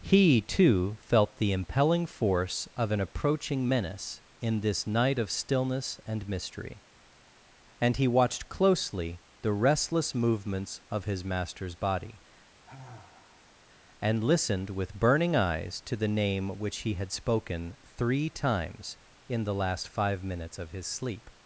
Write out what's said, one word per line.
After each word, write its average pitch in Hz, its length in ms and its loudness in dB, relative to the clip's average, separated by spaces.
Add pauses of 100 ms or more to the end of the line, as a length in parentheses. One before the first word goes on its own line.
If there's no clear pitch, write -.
He, 180 400 6
too, 104 560 4 (100)
felt 107 300 4
the 104 140 2
impelling 147 560 0
force 92 680 0
of 113 160 -2
an 104 80 0
approaching 131 680 -2
menace 104 560 -4 (180)
in 113 200 0
this 104 260 0
night 123 320 2
of 107 100 -2
stillness 131 800 -2
and 110 200 -4
mystery, - 540 -6 (1000)
and 120 160 2
he 131 100 2
watched 123 420 2
closely 92 720 0 (200)
the 107 120 0
restless 147 600 2
movements 104 760 0
of 104 160 -4
his 95 200 -2
master's 92 500 -4
body, 98 460 -4 (1800)
and 110 240 2
listened 110 460 0
with 95 240 -4
burning 151 420 4
eyes 90 460 0
to - 160 -6
the 107 100 0
name 98 520 0
which 104 200 -6
he 110 140 -2
had 92 180 -6
spoken 87 640 -2 (220)
three 135 320 0
times 95 680 -4 (320)
in 113 160 -2
the 101 120 -2
last 92 340 -2
five 101 340 -2
minutes 87 360 -6
of 82 120 -10
his 92 140 -8
sleep. - 460 -8 (140)